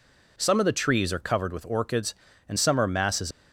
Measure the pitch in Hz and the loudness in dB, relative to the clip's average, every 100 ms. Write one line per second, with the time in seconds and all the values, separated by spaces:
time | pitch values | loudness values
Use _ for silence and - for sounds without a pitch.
0 | _ _ _ - - 208 190 - - 120 | _ _ _ -4 2 4 2 2 0 2
1 | 92 90 - 107 92 85 87 113 113 120 | 0 -2 -2 -2 -2 -6 -4 -4 -2 -2
2 | 101 - - - - 107 - 135 104 92 | -4 -12 -20 -20 -8 0 2 2 2 2
3 | 98 - 87 - _ | 0 -2 -6 -10 _